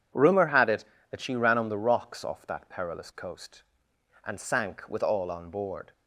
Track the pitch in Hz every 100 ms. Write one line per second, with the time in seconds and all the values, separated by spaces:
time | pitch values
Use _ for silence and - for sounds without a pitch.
0 | _ 123 147 196 160 143 113 104 - _
1 | _ 104 - 123 117 117 113 104 113 117
2 | - - - - - 80 _ - 90 85
3 | - - 92 78 - - _ _ _ _
4 | _ _ - 101 - 131 101 - - 107
5 | - 104 90 85 85 101 98 82 - _